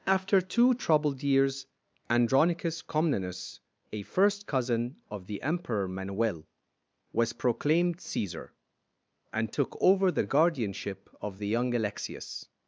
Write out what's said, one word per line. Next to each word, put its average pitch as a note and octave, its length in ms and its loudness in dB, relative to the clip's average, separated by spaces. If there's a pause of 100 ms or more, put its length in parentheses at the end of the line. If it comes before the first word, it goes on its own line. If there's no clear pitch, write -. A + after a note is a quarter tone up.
After F#3+ 340 2
two A#3+ 320 4
troubled D3+ 480 2
years C3+ 460 2 (420)
Andronicus C3+ 720 2
Comnenus, A#2 760 -2 (340)
a G#2+ 80 -4
first G3+ 460 0
cousin A#2+ 480 0 (160)
of F#2+ 160 -8
the G#2 160 -6
Emperor B2+ 440 -2
Manuel, F#2+ 600 -4 (680)
was A2+ 200 0
proclaimed E3 680 0
Caesar, E2+ 520 -6 (800)
and A2+ 220 -2
took - 300 -2
over F#3+ 300 4
the B2+ 120 -2
guardianship B2 880 -2 (140)
of G2+ 180 -6
the G#2 100 -2
young A#2+ 260 0
Alexius. - 720 -6 (220)